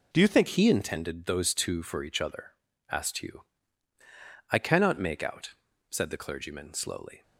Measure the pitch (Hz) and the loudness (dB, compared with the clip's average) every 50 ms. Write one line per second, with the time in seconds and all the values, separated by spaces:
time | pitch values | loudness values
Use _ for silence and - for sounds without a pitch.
0 | _ _ - 156 190 214 - 196 160 - - - 202 233 190 101 - - - 80 | _ _ 4 6 6 8 6 4 4 4 4 4 6 6 6 4 2 -2 -4 -4
1 | 82 85 82 85 85 - 92 92 90 - - - - - 90 85 82 - - 76 | -4 -6 -8 -6 -4 -2 0 2 2 0 0 0 0 0 -2 -2 -4 -4 -6 -6
2 | 69 76 - - 82 73 - - - - _ _ _ _ _ _ _ - - 76 | -6 -4 -4 -4 -4 -4 -6 -10 -16 -16 _ _ _ _ _ _ _ -6 -6 -4
3 | - - - - - - - - - _ _ _ _ _ _ _ _ _ _ _ | -4 -4 -6 -6 -10 -10 -12 -14 -20 _ _ _ _ _ _ _ _ _ _ _
4 | - - - - - - - - _ _ - 113 - - 160 175 208 190 156 - | -20 -20 -20 -20 -20 -20 -20 -20 _ _ 0 0 2 4 4 4 4 4 2 0
5 | 98 82 76 - - - - - - - - _ _ _ _ _ _ _ - - | -2 -4 -2 -2 -6 -6 -6 -8 -16 -16 -16 _ _ _ _ _ _ _ -4 -4
6 | 85 78 78 - - - 73 69 - 73 71 73 73 - - - - 50 50 - | -4 -4 -4 -8 -8 -8 -8 -8 -8 -10 -10 -12 -14 -10 -8 -8 -6 -6 -8 -10
7 | - 50 50 50 _ _ _ | -10 -14 -18 -20 _ _ _